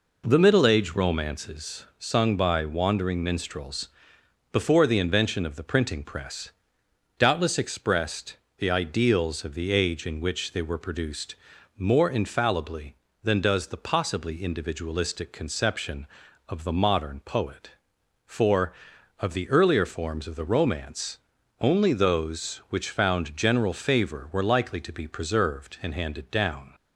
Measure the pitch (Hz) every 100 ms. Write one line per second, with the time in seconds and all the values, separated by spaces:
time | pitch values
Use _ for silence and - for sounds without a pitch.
0 | _ _ - 143 190 202 123 110 95 82
1 | 90 80 76 69 - 73 - - - _
2 | - 117 113 98 90 82 78 82 92 104
3 | 92 90 85 87 - 76 67 - - _
4 | _ _ _ _ _ 117 - 160 147 110
5 | 85 101 110 - 82 73 - 135 120 78
6 | 73 80 73 - - _ _ _ _ _
7 | _ _ 123 160 175 - - - - 90
8 | 80 - - - _ _ 95 90 85 92
9 | 120 98 82 76 76 76 90 101 90 80
10 | 90 78 87 90 - 90 82 82 95 85
11 | 78 73 - - - - _ - 92 131
12 | 170 120 98 - 117 90 76 80 71 _
13 | _ _ 107 104 101 98 - 90 - 170
14 | - 92 82 82 92 82 80 78 82 82
15 | 85 - 82 - 78 - 113 - - 71
16 | 69 - - _ - 85 85 85 104 95
17 | 76 71 - 120 73 - - _ _ _
18 | _ _ _ - 110 98 90 - - -
19 | _ _ 98 92 90 139 185 131 87 -
20 | 82 80 73 80 80 123 160 76 71 -
21 | - - _ _ _ _ 120 190 208 110
22 | 95 85 80 82 - - _ 95 - -
23 | 98 90 76 76 110 120 104 82 - 131
24 | 85 73 71 95 98 127 117 90 - -
25 | 78 - 80 110 87 69 - - 87 80
26 | 80 76 - 107 98 71 67 _ _